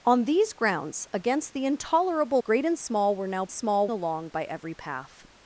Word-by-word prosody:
On 245 -1 +5
these 400 +10 +3
grounds, - - -1
against 245 +9 0
the 270 -2 -4
intolerable 300 0 +2
great 230 +8 +2
and 335 -1 +1
small 205 -5 +2
were 195 -1 -5
now 190 0 -3
small 205 -3 +2
along 165 -7 -4
by 160 0 -5
every 165 0 -9
path. - - -11
230 Hz, 175 wpm, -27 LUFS, 190-295 Hz, -, On